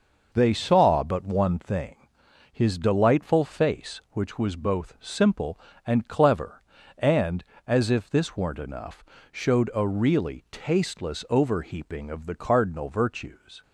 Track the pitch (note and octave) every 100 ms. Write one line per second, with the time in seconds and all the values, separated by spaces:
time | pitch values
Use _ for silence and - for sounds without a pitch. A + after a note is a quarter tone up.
0 | _ _ _ A2+ A#2+ A2 - F3+ A#2 D2+
1 | D2+ F#2 F#2+ F#2+ F#2+ E2+ - F#2+ C2 -
2 | _ _ _ _ _ - A#2 F2+ G#2+ G2
3 | A2 D3 - E3 D3 - D#3 - - -
4 | _ - G2 - G#2+ E2+ G2+ F#2+ E2 -
5 | - - G#3 - D2+ E2 - - - A#2+
6 | - - D3 B2 - - _ _ - -
7 | B2+ D#3+ E2+ F2 - - - B2 A2+ A#2+
8 | - D3 D#3+ - F2+ C#2+ C#2 B1+ - -
9 | - - - - - B2 A#2 A2 G2+ G2+
10 | A#2+ E3 D#2+ C2 _ - - F3+ - -
11 | F2 D2 - B2 C#3+ F#2+ - F2 - D#2
12 | D2 D#2 D#2+ F2 - A#2+ G#2 D#2 D2 D#2
13 | A#2+ - - - _ - _